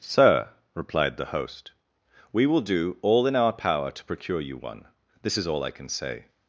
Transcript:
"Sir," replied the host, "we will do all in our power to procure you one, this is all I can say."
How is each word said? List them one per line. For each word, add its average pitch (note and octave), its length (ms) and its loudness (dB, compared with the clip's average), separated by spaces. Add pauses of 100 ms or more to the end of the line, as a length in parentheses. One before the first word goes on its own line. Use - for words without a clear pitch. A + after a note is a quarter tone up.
"Sir," E2+ 460 6 (240)
replied D2+ 440 -2
the C2+ 120 -8
host, - 440 -8 (600)
"we B2 140 2
will D#3 140 2
do F2+ 420 0
all A#2 240 4
in C3+ 80 0
our A#2 180 2
power D2 380 -2
to - 140 -18
procure E2+ 360 -6
you C2+ 160 -10
one, A#1+ 320 -14 (360)
this G#2 120 -4
is F#2+ 100 -4
all D2+ 160 -2
I C2+ 100 -4
can C2+ 180 -18
say." - 380 -8 (200)